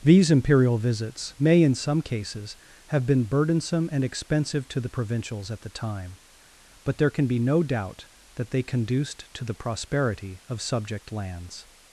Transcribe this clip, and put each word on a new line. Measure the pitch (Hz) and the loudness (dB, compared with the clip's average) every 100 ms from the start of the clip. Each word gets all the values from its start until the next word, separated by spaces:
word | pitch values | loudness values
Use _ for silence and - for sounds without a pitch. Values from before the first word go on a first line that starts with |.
These | 139 185 165 | 8 8 8
imperial | 147 143 139 127 120 | 4 6 4 4 2
visits | 120 107 113 - - - | 0 -2 -6 -10 -14 0
may | 151 175 | 4 6
in | 156 | 6
some | 123 - 151 | 2 0 -2
cases | - 113 101 104 104 - - - - | -2 -6 -6 -12 -12 -16 -20 -20 -4
have | 143 | -2
been | 123 135 | 2 2
burdensome | 110 135 156 165 - 165 165 | 4 2 2 0 0 -2 0
and | 147 | -2
expensive | 131 - - 151 147 147 131 | -2 -6 -2 -2 0 -4 -4
to | 135 | -6
the | 117 | -4
provincials | - 107 117 - 107 98 | -6 -4 -4 -4 -10 -10
at | 110 | -10
the | - | -12
time, | - 113 101 90 90 - - - - - - | -8 -8 -8 -10 -16 -20 -20 -20 -20 -20 -8
but | - - | -6 0
there | 147 | 0
can | - 135 | 2 0
be | 120 | 2
no | 120 156 | 2 2
doubt | 151 120 95 - - - - | 2 -2 -4 -12 -20 -20 -16
that | - 120 | -10 -4
they | 131 | -4
conduced | - 123 110 127 147 - - | -2 -2 0 -2 -2 -10 -18
to | - | -12
the | 117 | -8
prosperity | 107 120 107 - 143 131 98 98 92 - | -8 -6 -8 -4 -2 -2 -4 -10 -14 -10
of | 120 | -10
subject | - 123 107 104 - | -4 -4 -4 -10 -8
lands. | 107 95 87 87 - - _ _ | -8 -8 -10 -14 -18 -20 _ _